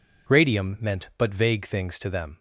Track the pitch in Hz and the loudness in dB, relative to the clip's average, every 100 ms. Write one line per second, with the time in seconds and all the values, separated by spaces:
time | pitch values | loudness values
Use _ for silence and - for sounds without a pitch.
0 | _ _ _ 139 156 104 95 98 107 95 | _ _ _ 4 4 2 -2 -4 -4 -4
1 | - - 113 98 113 110 - 101 92 - | -8 -4 -2 2 0 0 -2 -4 -4 -6
2 | 101 90 78 78 | -6 -6 -8 -12